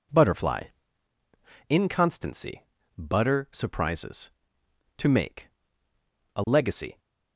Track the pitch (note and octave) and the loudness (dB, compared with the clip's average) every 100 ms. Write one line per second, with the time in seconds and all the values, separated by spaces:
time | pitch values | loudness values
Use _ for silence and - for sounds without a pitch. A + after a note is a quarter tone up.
0 | _ D#3+ B2 E2 D#2 A1 - _ _ _ | _ 6 6 4 -2 -4 -8 _ _ _
1 | _ _ _ _ _ - _ D#3+ G3 - | _ _ _ _ _ -20 _ 0 2 2
2 | E3+ - D2 - - - _ _ _ - | 0 0 -10 -8 -12 -14 _ _ _ -16
3 | D#2 F#2+ A#2 C#3 C#3 - G#2 - E2 E2 | -2 0 2 0 -4 -8 -6 -2 -4 -4
4 | - - - _ _ _ _ _ _ - | -8 -12 -14 _ _ _ _ _ _ -2
5 | D3 B2 D2 - - _ _ _ _ _ | 2 2 0 -12 -20 _ _ _ _ _
6 | _ _ _ - G#2 C#3+ A#2 - D2 - | _ _ _ -6 0 0 0 -6 -10 -16
7 | _ _ _ | _ _ _